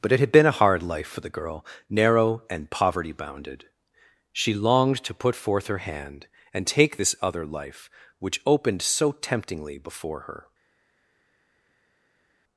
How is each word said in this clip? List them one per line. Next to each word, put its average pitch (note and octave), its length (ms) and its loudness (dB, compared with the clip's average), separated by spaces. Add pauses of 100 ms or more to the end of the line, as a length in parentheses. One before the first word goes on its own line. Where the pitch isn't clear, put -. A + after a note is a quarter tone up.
But G#2+ 100 0
it B2+ 80 4
had C3+ 120 2
been D3+ 160 10
a C#3+ 120 0
hard F#2+ 220 6
life E2 260 -6
for - 140 -12
the F2 80 -12
girl, D#2+ 340 -8 (260)
narrow A2+ 600 4
and D2+ 220 -8
poverty F2+ 400 0
bounded. C#2+ 540 -12 (680)
She - 200 -2
longed B2+ 500 2
to - 100 -10
put B2 220 0
forth G2+ 320 -2
her G2+ 120 -4
hand C#2+ 480 -12 (260)
and F#2+ 120 -4
take D3 320 4
this - 260 -2
other F2 240 -2
life D2 440 -12 (300)
which - 260 -6
opened B2+ 360 2
so - 300 0
temptingly D#2+ 680 -6
before D2+ 440 -12
her. - 280 -16 (2000)